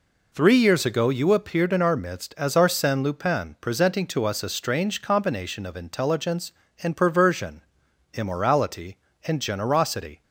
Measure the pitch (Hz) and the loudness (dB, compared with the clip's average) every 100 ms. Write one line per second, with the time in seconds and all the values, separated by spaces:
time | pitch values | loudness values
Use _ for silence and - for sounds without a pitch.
0 | _ _ _ - 170 254 220 180 123 117 | _ _ _ 4 6 6 6 4 2 2
1 | 117 131 156 208 - 165 175 185 170 151 | 2 2 2 2 0 -2 0 2 0 0
2 | 87 90 - - 143 165 175 - 143 135 | -4 -10 -12 -6 0 4 4 4 0 2
3 | 139 143 180 147 80 78 - 117 185 196 | 0 -2 -2 -2 -4 -8 -6 2 2 2
4 | 185 139 107 101 98 - - 131 202 196 | -2 -2 -2 -2 -6 -6 -2 -2 -2 -6
5 | - 202 196 110 90 - 92 87 87 - | 0 0 0 -4 -6 -8 -8 -10 -10 -4
6 | 135 160 - 170 - _ _ _ 175 156 | -2 0 -2 -4 -8 _ _ _ -6 0
7 | 180 165 180 165 87 76 _ _ _ _ | 2 4 2 2 -8 -12 _ _ _ _
8 | _ - 101 90 110 147 104 - 87 - | _ -6 -4 0 2 2 0 -6 -14 -16
9 | _ _ - 156 117 98 113 151 156 107 | _ _ -6 -4 -4 -4 0 0 0 -4
10 | 80 76 _ | -10 -16 _